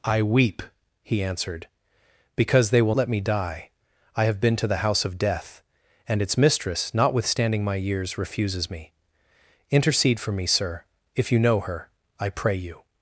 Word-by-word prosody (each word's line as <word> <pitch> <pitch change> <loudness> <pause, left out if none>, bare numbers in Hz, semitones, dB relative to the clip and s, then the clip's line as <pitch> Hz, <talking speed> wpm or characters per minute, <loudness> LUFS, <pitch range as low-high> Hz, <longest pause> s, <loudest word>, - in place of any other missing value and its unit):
"I 110 -1 +1
weep," 115 -1 +2 0.4
he 110 - -2
answered, 90 -2 -5 0.7
"because 125 -5 +4
they 120 +1 +6
will 110 -1 +2
let 130 -2 +2
me 110 -4 -1
die. 95 -6 -4 0.5
I 110 - +2
have 110 -3 0
been 115 0 +3
to 115 - -1
the 100 -3 -1
house 105 0 +1
of 90 -2 -6
death, 100 -6 -3 0.5
and 110 -3 0
its 100 - 0
mistress, 125 - +2
notwithstanding 110 -3 +1
my 100 -1 -2
years, 95 -1 -4
refuses 95 -2 -3
me. 80 -1 -13 0.8
Intercede 140 -5 +4
for 110 - -5
me, 95 -2 -4
sir, 85 -1 +1 0.3
if - - -2
you 120 - +5
know 115 -2 +4
her, - - -9 0.3
I 100 - -3
pray 100 0 -1
you." 85 -3 -10
105 Hz, 170 wpm, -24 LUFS, 95-115 Hz, 0.8 s, they